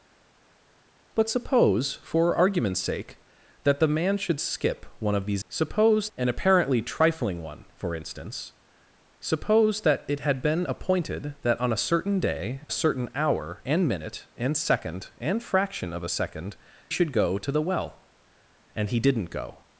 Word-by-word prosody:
But 220 0 +2
suppose, 140 - +3
for 165 +2 +1
argument's 170 - +3
sake, - - -4 0.5
that 140 0 +3
the 160 - +5
man 175 +7 +1
should 170 -7 -1
skip - - -1
one 105 -1 0
of 100 -1 -1
these 100 -1 -2
suppose; 215 +6 +2
an 125 - 0
apparently 140 - +3
trifling 125 - +1
one, 80 -2 -12
for 85 - -5
instance; 80 - -8 0.7
suppose 215 +5 +2
that 150 -2 +3
it 145 0 0
had 140 -3 -1
been 160 +4 +1
appointed 170 -7 -2
that 120 0 +1
on 125 -1 +1
a 110 - 0
certain 180 - +1
day, 130 - -2
a - - -2
certain 130 -7 +1
hour 95 - -1
and 160 +5 +2
minute 110 -2 -5
and 135 +5 0
second 90 - -1
and 220 +5 -1
fraction 190 - -1
of 85 0 -6
a 85 - -1
second 90 +6 -4 0.3
should 175 -3 +1
go 105 -6 +2
to 100 +7 -4
the 150 +2 +1
well, 185 +3 -3 0.7
and 105 -1 -1
he 120 - +1
didn't 115 -9 +2
go. - - -8
145 Hz, 160 wpm, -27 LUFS, 105-180 Hz, 0.7 s, the